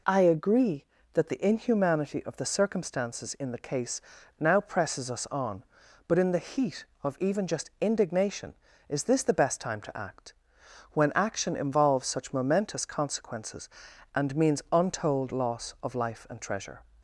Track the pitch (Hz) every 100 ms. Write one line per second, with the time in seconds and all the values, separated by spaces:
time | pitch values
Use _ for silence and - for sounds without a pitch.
0 | - 196 180 165 190 240 247 143 _ _
1 | _ - 156 - 190 220 - 220 185 156
2 | 147 147 - - 135 - 196 190 - 143
3 | 120 - 113 - 135 117 - 135 120 -
4 | - - - _ 156 196 - - 151 -
5 | 127 120 - 143 120 98 _ _ _ _
6 | - 175 185 175 - - 226 - - _
7 | 139 - 190 202 185 160 - _ 196 226
8 | 190 175 202 - 90 - _ _ _ 143
9 | - 269 - 185 135 - 127 107 - -
10 | 95 - - _ _ _ - - - 151
11 | 147 - 214 - - 165 143 151 147 135
12 | - 139 - 135 131 165 208 131 - -
13 | 143 - - 117 - 101 - - - -
14 | - 135 143 143 160 143 - 170 185 -
15 | 160 139 131 127 123 117 - - 131 123
16 | 117 110 - 117 - 98 - - - _